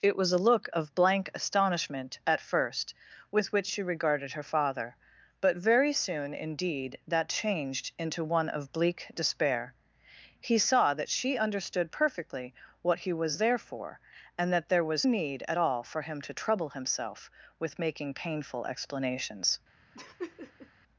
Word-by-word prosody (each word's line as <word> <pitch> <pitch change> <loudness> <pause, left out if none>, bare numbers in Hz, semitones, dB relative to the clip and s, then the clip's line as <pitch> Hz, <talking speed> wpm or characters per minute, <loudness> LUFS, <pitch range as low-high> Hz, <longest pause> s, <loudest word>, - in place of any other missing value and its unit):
It 200 0 +5
was 185 -2 +3
a 180 0 +3
look 235 -1 +5
of 155 -4 -3
blank 190 +2 +4
astonishment 170 -10 0
at - - +4
first - - -1 0.3
with 210 0 +1
which 200 -2 +2
she 205 0 -2
regarded 155 -6 0
her 150 - -6
father, 140 -5 -1 0.4
but 185 -2 +3
very 240 +10 +5
soon 150 - -1
indeed 155 -4 -4
that 165 -2 +1
changed 150 - -1
into 165 0 -3
one 160 0 +1
of 145 -2 -6
bleak 170 +1 0
despair. - - 0 0.6
He 230 -2 +2
saw 220 - +5
that 150 0 -4
she 260 +1 +1
understood 195 -6 -1
perfectly 165 - -1 0.3
what 175 0 +3
he 180 0 -3
was 160 -2 -1
there 235 +4 +3
for, - - -11 0.4
and 175 +1 +1
that 175 -2 +1
there 175 -2 +4
was 155 +8 +1
need 170 - +1
at 165 - 0
all 130 -9 +2
for 155 +5 -6
him 150 -1 -7
to - - -9
trouble 210 -8 0
himself 135 -2 -4 0.3
with 160 -3 -5
making 150 -4 -3
painful 150 -6 -5
explanations. 130 0 -1
165 Hz, 150 wpm, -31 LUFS, 145-195 Hz, 0.6 s, It